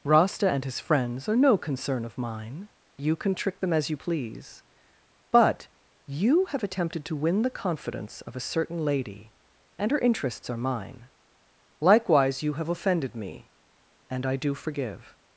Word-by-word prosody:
Rasta 165 Hz, +6 st, +5 dB
and 140 Hz, -6 st, 0 dB
his 130 Hz, -2 st, -4 dB
friends 130 Hz, -2 st, 0 dB
are 215 Hz, -, +2 dB
no 260 Hz, -5 st, +7 dB
concern 130 Hz, -5 st, -3 dB
of 115 Hz, -, -12 dB
mine. 120 Hz, -, -7 dB, 0.3 s
You 155 Hz, +3 st, 0 dB
can 195 Hz, -2 st, 0 dB
trick 195 Hz, 0 st, -3 dB
them 180 Hz, -3 st, 0 dB
as 155 Hz, -1 st, +1 dB
you 155 Hz, -, -2 dB
please. 140 Hz, -7 st, -6 dB, 0.7 s
But -, -, +5 dB, 0.4 s
you 230 Hz, -, +3 dB
have 275 Hz, -, -4 dB
attempted 175 Hz, -5 st, -3 dB
to 155 Hz, -, -4 dB
win 170 Hz, +8 st, +2 dB
the 255 Hz, -, +1 dB
confidence 165 Hz, -, -5 dB
of 120 Hz, +2 st, -13 dB
a 125 Hz, -1 st, -5 dB
certain 165 Hz, +1 st, -2 dB
lady, 115 Hz, -7 st, -3 dB, 0.4 s
and 210 Hz, +6 st, -1 dB
her 295 Hz, -, +3 dB
interests 225 Hz, -, 0 dB
are 120 Hz, -, -4 dB
mine. 125 Hz, -1 st, -5 dB, 0.7 s
Likewise 155 Hz, -, +5 dB
you 150 Hz, 0 st, 0 dB
have 165 Hz, +2 st, -4 dB
offended 170 Hz, -7 st, 0 dB
me, 105 Hz, -4 st, -10 dB, 0.6 s
and 130 Hz, 0 st, -5 dB
I 130 Hz, 0 st, 0 dB
do 140 Hz, +1 st, -1 dB
forgive. 140 Hz, -7 st, -7 dB
150 Hz, 165 wpm, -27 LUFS, 130-185 Hz, 0.7 s, no